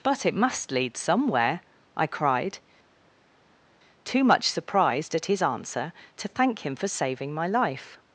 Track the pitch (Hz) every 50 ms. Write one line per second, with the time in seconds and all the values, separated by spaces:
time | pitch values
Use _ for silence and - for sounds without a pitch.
0 | _ 269 277 254 - 180 139 185 226 254 - - - - 135 127 127 123 - -
1 | - - 165 226 294 262 143 123 117 123 151 175 _ _ _ _ _ _ _ -
2 | 156 147 - - 156 139 131 123 143 190 - - _ _ _ _ _ _ _ _
3 | _ _ _ _ _ _ _ _ _ _ _ _ _ _ _ _ _ _ _ _
4 | _ - - 262 269 240 180 - - - - 170 - - - 196 175 135 117 139
5 | 156 - - 165 - - 202 190 185 143 127 - - - - 123 123 165 - -
6 | - - _ - - 208 _ - 254 262 220 - - 147 135 - - - - -
7 | 151 131 131 - 139 143 151 156 165 180 202 247 240 156 135 135 - - - -
8 | _ _